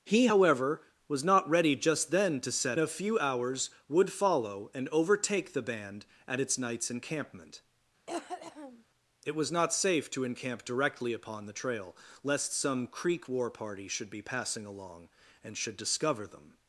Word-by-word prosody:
He 230 Hz, +5 st, +6 dB
however 160 Hz, -, +5 dB, 0.3 s
was 145 Hz, -3 st, -2 dB
not 190 Hz, -3 st, +6 dB
ready 160 Hz, -3 st, +5 dB
just 160 Hz, +3 st, +2 dB
then 180 Hz, -6 st, +3 dB
to 125 Hz, -, -4 dB
set 160 Hz, -, +1 dB
a 155 Hz, -, +4 dB
few 195 Hz, +8 st, -1 dB
hours 130 Hz, -2 st, 0 dB, 0.2 s
would 185 Hz, +5 st, +4 dB
follow 110 Hz, -, 0 dB
and 130 Hz, 0 st, -5 dB
overtake 200 Hz, +3 st, +2 dB
the 140 Hz, -, -1 dB
band 105 Hz, -4 st, -8 dB, 0.2 s
at 130 Hz, +1 st, -2 dB
its 135 Hz, -, +2 dB
night's 120 Hz, -1 st, -3 dB
encampment. 140 Hz, +5 st, -8 dB, 1.6 s
It 145 Hz, -, -4 dB
was 155 Hz, -2 st, -1 dB
not 165 Hz, -1 st, +2 dB
safe 165 Hz, -3 st, +3 dB
to 130 Hz, -, -3 dB
encamp 125 Hz, 0 st, -6 dB
directly 125 Hz, -1 st, -1 dB
upon 110 Hz, -1 st, -10 dB
the 105 Hz, -, -13 dB
trail, 105 Hz, -7 st, -5 dB, 0.3 s
lest 140 Hz, 0 st, 0 dB
some 130 Hz, -4 st, 0 dB
Creek 175 Hz, +4 st, -3 dB
war 125 Hz, -2 st, -2 dB
party 100 Hz, -3 st, -10 dB
should 100 Hz, +2 st, -4 dB
be 105 Hz, -, -10 dB
passing 115 Hz, -3 st, -4 dB
along, 95 Hz, -4 st, -15 dB, 0.3 s
and -, -, -12 dB
should -, -, -3 dB
discover 145 Hz, -10 st, 0 dB
them. 75 Hz, -3 st, -23 dB
130 Hz, 160 wpm, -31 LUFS, 115-160 Hz, 1.6 s, He